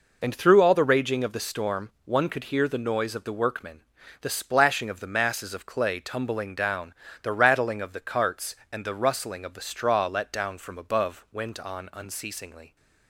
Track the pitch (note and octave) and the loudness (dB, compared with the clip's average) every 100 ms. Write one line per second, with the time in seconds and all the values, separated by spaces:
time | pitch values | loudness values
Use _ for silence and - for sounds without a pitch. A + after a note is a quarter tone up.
0 | _ _ B2 - E3+ G3+ F3 F3+ C3+ C3+ | _ _ -6 2 8 8 8 6 6 4
1 | C3 C3 A#2+ A2 - - G#2 G2 G#2+ _ | 2 -2 -2 -4 -8 -4 -2 -2 -6 _
2 | - B2+ E3+ C#3 - C#3 C#3+ B2+ A#2 A2 | -2 0 0 -4 -4 0 0 0 -2 -2
3 | A2 A2 A2+ G#2 A#2 - E2+ D#2 _ _ | -2 -6 -8 -2 -2 -2 -14 -18 _ _
4 | - - C3+ - - B2+ C#3 - A2+ F#2+ | -20 -10 -6 -6 0 6 6 4 -6 -8
5 | F#2+ G#2+ A#2 A#2 F#2+ F#2+ - - A2+ F2+ | -4 0 0 -2 -8 -10 -8 -2 0 -2
6 | - B2+ B2 A2 G2 F#2 G2+ F#2+ E2+ _ | -6 -6 -4 -4 -4 -2 -2 -2 -8 _
7 | - - A#2 G#2+ B2 C3 A#2 G#2+ F#2 F#2 | -20 -8 -6 4 6 6 2 -2 -6 -8
8 | - B2+ G#2 F2+ - - _ A2 G#2 G2+ | -4 0 0 0 -12 -12 _ -8 -6 0
9 | B2+ C3 A#2 F2+ F2+ F2+ - - A#2+ A2 | 0 0 -8 -8 -10 -12 -14 -2 2 4
10 | F#2 G2 G#2 G#2+ G2 F#2 - F2 E2+ A2 | 2 -2 -4 -6 -6 -6 -14 -14 -2 0
11 | F#2 E2+ _ G#2+ A2+ A2+ F#2+ F#2 F#2 G2+ | 0 -6 _ -8 -8 -10 -12 -12 -12 -14
12 | G2 - A2 - F2 E2 E2 _ _ _ | -12 -10 -10 -12 -14 -18 -20 _ _ _